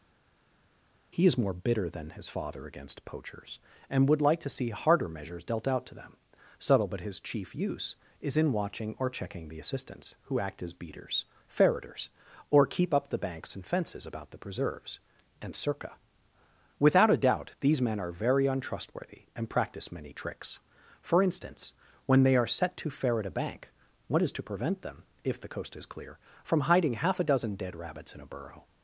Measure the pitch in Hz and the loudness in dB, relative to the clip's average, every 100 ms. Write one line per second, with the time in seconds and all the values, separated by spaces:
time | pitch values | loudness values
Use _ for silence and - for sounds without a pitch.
0 | _ _ _ _ _ _ _ _ _ _ | _ _ _ _ _ _ _ _ _ _
1 | _ - 180 127 101 90 120 110 87 82 | _ 4 4 4 0 0 0 0 0 -6
2 | 78 - - 92 76 65 71 73 69 - | -10 -10 -6 -4 -6 -8 -12 -12 -8 -8
3 | - 71 - - - - _ - - 135 | -8 -12 -12 -16 -16 -18 _ -20 -2 2
4 | 135 147 147 165 139 - 120 107 - 165 | 4 6 4 2 0 0 0 0 4 4
5 | 87 80 73 87 - 113 135 131 - - | 4 -6 -8 -10 -4 -2 0 -2 -4 -16
6 | - - _ _ - - - 135 98 95 | -16 -20 _ _ -20 -4 4 4 4 -2
7 | 95 92 - 110 92 - 98 - - - | -4 -6 -4 -6 -6 -4 -4 -4 -8 -10
8 | _ _ 147 139 160 110 101 - 110 110 | _ _ 0 2 2 2 -2 -4 -6 -2
9 | 127 - 87 87 80 80 - 135 - - | -4 -4 -8 -8 -10 -6 -2 -2 -4 -6
10 | - - - 131 98 - 87 - 80 - | -10 -10 -4 -2 -2 -6 -10 -8 -12 -12
11 | - - - _ _ - 185 78 62 - | -6 -6 -6 _ _ 4 6 6 -6 -12
12 | - _ - - - 143 139 - 175 143 | -14 _ -20 -20 4 6 6 2 2 2
13 | - 110 92 82 - 98 - 185 170 - | 0 -4 -4 -6 -10 -10 -2 -2 -2 -6
14 | 80 78 76 - 104 95 131 71 - - | -8 -8 -12 -12 -8 -2 -2 -4 -10 -12
15 | _ _ _ _ 104 - 147 143 - - | _ _ _ _ -8 -2 -2 -4 -8 -14
16 | _ _ _ _ _ _ _ _ 147 175 | _ _ _ _ _ _ _ _ 6 6
17 | 220 139 127 98 - - 135 147 120 107 | 6 6 4 2 -4 0 2 2 2 0
18 | 90 87 113 135 135 135 - - - - | -4 -2 2 2 2 0 -4 -6 -6 -8
19 | - - _ - 113 - 113 - - 82 | -14 -18 _ -8 -2 0 0 -4 -6 -6
20 | 73 - 82 - - - _ _ - - | -12 -8 -8 -6 -8 -8 _ _ -20 -20
21 | - 175 196 - 69 65 - _ _ _ | 2 4 4 0 -6 -10 -12 _ _ _
22 | - 131 135 127 117 - 175 - 151 - | 4 6 8 6 4 2 0 -2 -8 -2
23 | 127 117 98 82 147 - - _ _ _ | 0 0 -2 -4 -6 -8 -20 _ _ _
24 | _ 123 185 - - 95 131 196 78 69 | _ 0 0 -2 -8 -4 -2 -2 -6 -12
25 | - _ 135 120 - - 87 78 - - | -20 _ -4 -4 -6 -8 -8 -10 -12 -12
26 | 71 69 _ - - 156 139 175 165 110 | -12 -16 _ -20 -2 0 4 4 4 0
27 | 160 190 151 135 113 95 92 85 82 78 | -2 0 2 2 0 -4 -6 -6 -10 -10
28 | - 78 71 71 71 71 _ _ | -12 -14 -12 -12 -12 -16 _ _